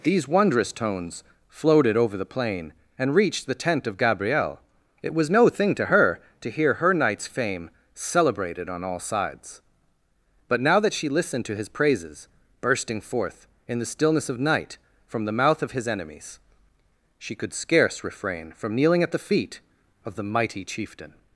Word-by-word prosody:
These 165 -4 +2
wondrous 190 +4 +3
tones 95 -7 -6 0.2
floated 150 -8 +4
over 115 -3 +2
the 95 - -5
plain, 95 - -5 0.2
and 130 +2 -1
reached 200 -5 +3
the 130 - -3
tent 145 0 -1
of 110 -4 -5
Gabrielle. - - +1 0.4
It - - -5
was 160 -1 +1
no 230 +5 +8
thing 195 -3 0
to - - -2
her - - +5 0.2
to - - -7
hear 155 0 +2
her 180 +4 +4
knight's 110 - 0
fame 95 -10 -5 0.2
celebrated 90 +1 0
on 90 0 -7
all 90 -1 -5
sides; - - -5 0.9
but 125 - +1
now 160 +10 +5
that 215 -3 +1
she 155 - -2
listened 150 -5 -2
to 110 - -5
his 105 -1 -7
praises 85 - -1 0.3
bursting - - 0
forth - - -6 0.2
in 120 - -4
the 115 0 -4
stillness 155 +5 +1
of 135 -3 -5
night 155 +3 0 0.3
from 115 -3 -5
the 105 +1 -3
mouth 155 +4 +4
of 150 - -4
his 130 -3 -5
enemies, 90 -10 -7 0.8
she - - -9
could - - -8
scarce - - +3
refrain 85 -5 -7
from 110 +4 -7
kneeling 165 +6 +4
at 165 - -1
the - - -4
feet - - -1 0.4
of - - -11
the 105 -2 -7
mighty 110 -4 -1
chieftain. - - -10
125 Hz, 175 wpm, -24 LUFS, 100-155 Hz, 0.9 s, no